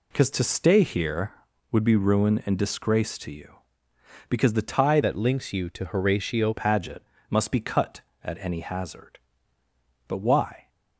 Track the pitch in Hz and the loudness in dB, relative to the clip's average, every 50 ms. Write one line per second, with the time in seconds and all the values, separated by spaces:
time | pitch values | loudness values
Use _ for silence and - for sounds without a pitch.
0 | _ _ _ - 135 - - - 123 - - - - 165 190 214 175 - - 90 | _ _ _ 2 2 2 2 -2 -2 -2 -2 2 4 4 6 6 4 2 0 -4
1 | 80 76 76 80 95 107 - _ _ _ _ _ _ _ - 110 107 117 113 104 | -4 -2 -2 -4 -4 -4 -8 _ _ _ _ _ _ _ 0 2 4 4 4 4
2 | 98 101 101 101 104 104 107 107 - 101 98 92 101 - - - - 110 110 110 | 4 4 4 4 4 2 2 0 0 -2 0 0 -2 -4 -4 -6 -2 0 0 0
3 | 110 - - - - 87 73 76 - - - _ _ _ _ _ _ _ _ _ | 0 -4 -8 -12 -12 -12 -12 -14 -16 -20 -20 _ _ _ _ _ _ _ _ _
4 | _ _ - - - _ 127 117 - 120 107 113 104 - - - 135 147 151 156 | _ _ -20 -20 -4 _ 0 2 2 2 2 0 -2 0 0 2 2 4 4 4
5 | 123 98 67 92 110 123 131 120 - - - 95 90 85 _ - 95 85 - 95 | 2 2 -2 0 -2 0 -2 -2 -6 -6 -4 -4 -4 -4 _ -8 -8 -4 -4 0
6 | 92 98 98 104 - - - 117 110 110 110 - - 104 107 104 87 78 - - | 2 2 2 2 0 -2 -2 0 0 0 -2 0 0 0 0 0 -2 -6 -12 -14
7 | _ _ _ _ _ _ - 110 - - - 120 110 - - 147 - - - - | _ _ _ _ _ _ 0 0 0 0 -2 -2 -2 0 0 0 0 0 -8 -20
8 | _ _ _ _ - 87 85 - 98 92 87 85 - - - 95 92 87 - - | _ _ _ _ -10 -10 -8 -6 -4 -4 -4 -4 -6 -6 -6 -6 -6 -8 -12 -18
9 | - - - - _ _ _ _ _ _ _ _ _ _ _ _ _ _ _ _ | -20 -20 -20 -20 _ _ _ _ _ _ _ _ _ _ _ _ _ _ _ _
10 | _ _ - 95 101 117 135 151 - - - - _ _ _ _ _ _ _ | _ _ -8 -2 2 2 2 2 2 -4 -10 -20 _ _ _ _ _ _ _